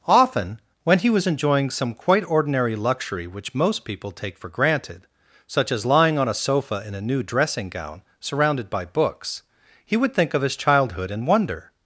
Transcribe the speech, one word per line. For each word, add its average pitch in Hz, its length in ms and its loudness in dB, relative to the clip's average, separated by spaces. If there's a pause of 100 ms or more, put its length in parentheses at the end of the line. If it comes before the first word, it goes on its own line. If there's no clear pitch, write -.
Often, 165 520 4 (240)
when 175 160 4
he 214 100 2
was 208 180 2
enjoying 143 420 0
some 123 240 -4
quite 190 320 2
ordinary 143 500 0
luxury 104 520 -4
which 95 260 -12
most 180 320 0
people 101 260 -8
take - 260 -10
for 92 120 -12
granted, 123 560 -2 (400)
such - 260 -2
as 107 140 -4
lying 156 320 4
on 131 100 2
a 110 60 -2
sofa 135 540 -2
in 101 80 -8
a 98 60 -6
new 123 200 -2
dressing 120 480 -2
gown, 82 320 -10 (180)
surrounded 143 500 -2
by 92 160 -4
books, - 580 -4 (420)
he 214 120 -2
would 254 160 0
think 160 200 2
of 143 80 0
his 135 140 -2
childhood 110 560 0
and 110 160 -4
wonder. 160 440 0 (140)